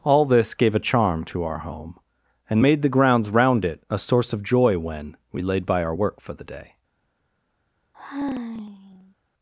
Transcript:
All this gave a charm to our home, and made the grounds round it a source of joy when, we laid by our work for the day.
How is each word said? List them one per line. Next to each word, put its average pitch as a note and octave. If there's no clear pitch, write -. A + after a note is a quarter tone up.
All D3
this B2
gave A2
a G#2+
charm F#2
to F2+
our D#2+
home, D#2
and A2
made C#3+
the C3
grounds B2
round A#2
it D#2+
a G#2
source -
of G#2
joy A#2+
when, D#2
we -
laid F#2
by F2+
our E2
work F#2+
for -
the D2+
day. -